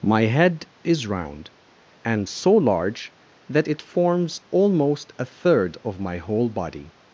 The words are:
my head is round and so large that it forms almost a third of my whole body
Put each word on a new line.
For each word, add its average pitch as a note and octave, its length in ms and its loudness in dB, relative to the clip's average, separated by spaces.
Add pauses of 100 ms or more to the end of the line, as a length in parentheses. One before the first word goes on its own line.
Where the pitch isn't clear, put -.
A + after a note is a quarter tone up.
my G#2+ 220 4
head D#3 420 2 (180)
is E3 220 -2
round D#2+ 460 -8 (540)
and G#2+ 240 -2
so - 260 0
large G#2+ 640 2 (340)
that D3+ 200 0
it D3+ 140 -4
forms F3 600 -2 (100)
almost E3+ 680 0
a - 80 -4
third G#2 600 0
of G2 160 -6
my F2+ 160 -4
whole G#2+ 320 -2
body D#2+ 460 -8 (200)